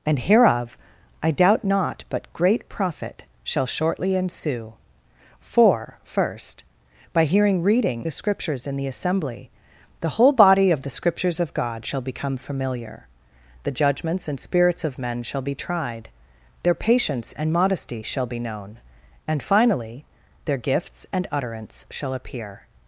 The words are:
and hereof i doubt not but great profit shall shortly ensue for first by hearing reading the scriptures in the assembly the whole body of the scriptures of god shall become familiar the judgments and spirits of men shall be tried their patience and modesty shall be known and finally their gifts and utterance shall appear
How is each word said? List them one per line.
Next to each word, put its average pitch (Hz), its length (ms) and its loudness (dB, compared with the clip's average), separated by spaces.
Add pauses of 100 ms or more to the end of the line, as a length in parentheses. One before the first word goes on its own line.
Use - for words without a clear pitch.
and 151 140 2
hereof 147 580 4 (440)
i 165 100 2
doubt 185 320 4
not 185 460 0
but - 240 -6
great 190 360 0
profit - 540 -6 (200)
shall 131 240 -2
shortly 175 480 -2
ensue 131 580 -4 (640)
for 151 640 2
first - 640 -4 (500)
by 160 120 4
hearing 190 360 2
reading 170 460 0
the 165 80 -2
scriptures - 540 -4
in 139 120 -4
the 139 100 -4
assembly 135 640 -2 (500)
the 165 80 -2
whole 247 220 6
body 196 400 6
of 139 120 0
the 143 60 -4
scriptures - 500 -2
of 170 140 -2
god 117 320 -4
shall 135 160 -4
become 131 360 -4
familiar 127 720 -6 (560)
the 139 80 -2
judgments 151 560 0
and 139 120 -4
spirits 175 440 2
of 143 140 -4
men 123 240 -4
shall 135 200 -4
be 139 140 -4
tried 131 540 -6 (540)
their 175 120 4
patience 175 640 0
and 156 160 0
modesty 170 480 0
shall 127 240 -2
be 120 140 -6
known 107 400 -8 (480)
and 156 160 -2
finally 151 640 2 (400)
their 143 120 0
gifts - 560 -2
and 185 180 0
utterance 117 600 -4
shall 131 240 -4
appear 110 480 -10 (240)